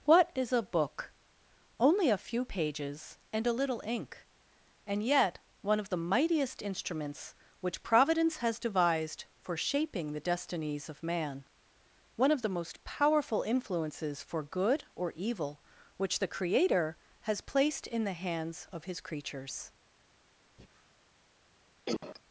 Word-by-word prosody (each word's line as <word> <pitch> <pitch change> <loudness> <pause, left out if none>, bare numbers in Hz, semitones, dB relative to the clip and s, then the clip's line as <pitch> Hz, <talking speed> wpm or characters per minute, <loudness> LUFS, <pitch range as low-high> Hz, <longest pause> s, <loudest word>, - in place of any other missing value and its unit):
What 325 +3 +8
is 260 -2 -1
a 245 -2 +3
book? 160 -6 -1 0.7
Only 310 - +6
a 210 - +5
few 235 +5 -2
pages 150 - -4
and 220 +1 -1
a 240 - +4
little 255 -1 -1
ink, 235 +2 -5 0.6
and 200 +1 -1
yet 250 -7 +4 0.2
one 210 +1 +3
of 200 -2 -6
the 180 -3 -1
mightiest 275 - +2
instruments 160 -7 -5 0.2
which 180 -1 -4
Providence 325 +7 +5
has 230 -2 0
devised 175 -9 +1 0.2
for 175 - -3
shaping 190 - -1
the 150 +3 -6
destinies 160 -4 -2
of 155 +1 -12
man,« 155 -5 -3 0.7
one 265 +5 +5
of 300 -4 +3
the 215 - 0
most 175 -3 -5
powerful 290 -6 +3
influences 165 - -2
for 160 - -4
good 190 - +1
or 175 -2 -2
evil 165 -7 -4 0.4
which 195 +1 0
the 195 - +1
Creator 175 - +2 0.3
has 215 -1 -1
placed 280 +2 +2
in 230 -2 -1
the 195 -3 -2
hands 165 -1 -4
of 170 -1 -9
His 180 -1 -6
creatures. 140 -3 -7
190 Hz, 135 wpm, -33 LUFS, 160-245 Hz, 0.7 s, What